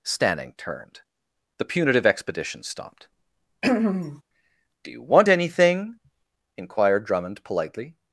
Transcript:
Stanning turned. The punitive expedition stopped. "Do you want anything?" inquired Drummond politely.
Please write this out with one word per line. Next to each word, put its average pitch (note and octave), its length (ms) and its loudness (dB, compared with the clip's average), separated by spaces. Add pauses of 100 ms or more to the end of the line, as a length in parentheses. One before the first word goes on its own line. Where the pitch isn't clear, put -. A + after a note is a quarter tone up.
Stanning D2+ 540 -2
turned. - 440 -12 (580)
The - 60 -4
punitive C3 420 2
expedition - 560 -2
stopped. - 440 -14 (1800)
"Do C#3+ 80 -16
you A#2+ 100 -16
want E3 280 6
anything?" F3+ 720 2 (600)
inquired G2 460 0
Drummond F#2 380 -4
politely. G2+ 520 -6 (180)